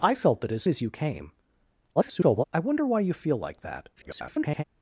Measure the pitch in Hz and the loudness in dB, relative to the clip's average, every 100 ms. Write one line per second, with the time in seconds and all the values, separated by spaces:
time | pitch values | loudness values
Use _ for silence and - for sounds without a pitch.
0 | 185 254 165 113 - 90 190 143 113 - | 2 4 2 2 -2 2 2 2 -4 -4
1 | 156 80 73 _ _ _ _ _ _ - | -6 -6 -12 _ _ _ _ _ _ 0
2 | - - 170 107 135 165 208 294 285 220 | 0 2 4 4 0 -2 0 0 0 0
3 | 190 - 156 127 76 - - 67 - _ | 0 -2 -2 -2 -4 -10 -10 -12 -14 _
4 | - - - 302 302 151 151 _ | -12 -10 -6 -4 -4 -4 -6 _